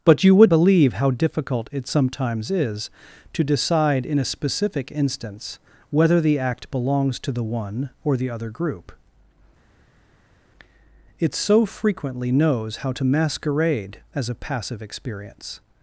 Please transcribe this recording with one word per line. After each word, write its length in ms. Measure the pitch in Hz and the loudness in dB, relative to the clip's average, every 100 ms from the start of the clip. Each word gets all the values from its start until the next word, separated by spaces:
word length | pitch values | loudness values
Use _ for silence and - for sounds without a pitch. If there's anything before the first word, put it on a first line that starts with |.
But 200 | - 147 | 6 6
you 100 | 185 | 6
would 160 | 190 214 | 8 8
believe 440 | 160 180 185 135 | 8 4 6 4
how 180 | 101 135 | 4 0
difficult 580 | 123 160 - 139 123 117 | 0 -2 -2 -4 -6 -4
it 160 | 143 - | -10 -2
sometimes 640 | 151 131 - 123 113 110 | 0 0 0 -4 -4 -4
is 400 | 190 123 104 - - - - - | -2 -2 -4 -12 -18 -20 -20 -10
to 100 | - | -4
decide 600 | 143 143 - 165 151 135 123 | 0 0 2 2 2 0 0
in 120 | 143 | -2
a 60 | |
specific 680 | 127 - 143 - 202 151 127 | -2 -4 -6 -2 -2 -4 -6
instance 680 | - 139 - 110 101 - - _ _ _ | -2 -2 -2 -10 -12 -16 -18 _ _ _
whether 300 | 151 160 170 | 2 4 4
the 180 | 156 143 | 2 0
act 320 | 131 120 - | -2 -4 -6
belongs 500 | 131 123 139 139 127 | -4 0 0 0 -2
to 120 | - | -6
the 120 | 120 | -4
one 460 | 113 117 101 107 139 _ | -4 -4 -4 -6 -8 _
or 120 | 151 131 | -2 -2
the 140 | 127 | -2
other 200 | 117 113 | -6 -10
group. 420 | 107 165 95 - - _ _ _ _ _ _ _ _ _ _ _ _ _ _ _ _ - _ _ _ _ _ | -6 -6 -6 -12 -20 _ _ _ _ _ _ _ _ _ _ _ _ _ _ _ _ -20 _ _ _ _ _
It 160 | 156 | -2
so 300 | - - 214 | -2 2 4
frequently 680 | 214 - 214 - 139 123 123 | 4 0 -2 0 -6 -4 0
knows 460 | 131 160 123 110 - | 2 2 0 -4 -6
how 160 | 135 | -6
to 120 | 123 | -2
masquerade 920 | 131 147 156 - 156 143 165 131 98 - _ | 0 2 0 -2 -2 0 0 -2 -6 -14 _
as 140 | 143 117 | -6 -6
a 60 | |
passive 460 | 120 - 127 - 107 | -8 -6 -6 -6 -10
experience. 800 | 107 - 123 101 104 - - - _ _ | -10 -10 -10 -10 -12 -16 -16 -18 _ _